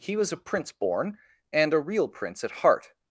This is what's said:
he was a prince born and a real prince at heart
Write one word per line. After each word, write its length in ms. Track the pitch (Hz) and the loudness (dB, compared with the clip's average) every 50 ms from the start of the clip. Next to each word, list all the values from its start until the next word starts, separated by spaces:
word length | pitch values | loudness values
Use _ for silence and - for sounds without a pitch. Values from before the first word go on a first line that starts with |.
he 140 | - - 208 | -6 -4 -2
was 160 | 214 208 180 | -2 -2 -2
a 60 | 165 | -4
prince 340 | - _ - - 190 147 - | -10 _ -6 -4 -4 -4 -8
born 480 | - _ 101 92 87 98 147 202 208 _ _ _ _ _ _ _ - | -8 _ -2 -2 0 0 -2 -4 -6 _ _ _ _ _ _ _ 0
and 220 | 156 156 151 156 | 2 2 4 2
a 40 | 156 | 0
real 280 | 143 160 214 214 156 | 0 0 -2 -2 -2
prince 360 | 110 - - 104 87 92 - - | -2 -4 -8 -8 -8 -6 -8 -8
at 220 | 110 - - - | -8 -6 4 6
heart 260 | 160 - - - - _ _ _ _ | 6 6 4 0 -16 _ _ _ _